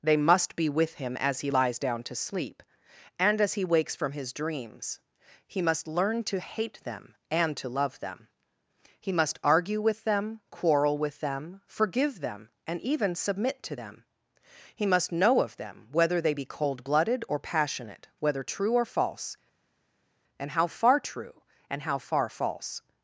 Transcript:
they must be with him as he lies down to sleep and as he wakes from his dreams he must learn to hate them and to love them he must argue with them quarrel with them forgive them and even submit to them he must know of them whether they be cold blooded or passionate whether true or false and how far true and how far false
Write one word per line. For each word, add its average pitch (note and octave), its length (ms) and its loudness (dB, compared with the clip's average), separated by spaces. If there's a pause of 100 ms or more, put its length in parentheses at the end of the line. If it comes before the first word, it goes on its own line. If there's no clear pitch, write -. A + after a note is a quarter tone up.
they D3+ 140 6
must D#3+ 380 4
be D#3+ 140 2
with D#3 260 2
him B2+ 220 -4
as C3+ 240 -2
he C3+ 100 -2
lies C3 280 2
down A#2+ 260 -2
to B2 120 -10
sleep - 480 -6 (540)
and G#3 240 2
as G3+ 140 2
he F#3+ 100 0
wakes E3 300 2
from C#3+ 180 -2
his C3+ 200 -6
dreams C3+ 680 -8 (460)
he - 160 -4
must E3 260 0
learn G3+ 360 0
to G3 160 -2
hate - 440 -8
them G2+ 320 -12 (140)
and D#3+ 280 0
to C3 120 -6
love C3+ 300 -2
them - 300 -10 (720)
he F#3+ 100 -4
must E3 320 0
argue F3 380 2
with G#3+ 220 0
them G#3+ 460 -2
quarrel D3 480 2
with D3 220 -2
them D3+ 460 -6
forgive A3 560 0
them A2 280 -6 (180)
and E3+ 140 -4
even A#3 340 0
submit G3+ 480 -4
to D3+ 120 -8
them G#2 320 -12 (680)
he G#3 120 -4
must F3+ 260 2
know F#3+ 300 4
of A#2 160 -4
them G#2 340 -12
whether E3 300 4
they D3+ 120 2
be C#3 140 -4
cold C3+ 380 -2
blooded E3 440 2
or D3 120 -2
passionate C#3 680 -4 (120)
whether C#3 240 0
true G#3 300 -2
or A#3+ 120 4
false - 520 -2 (1000)
and C#3 140 -8
how E3 140 2
far B3+ 340 4
true - 420 -10 (260)
and C#3+ 140 -6
how C#3+ 160 -2
far C3+ 300 0
false G2 540 -6 (220)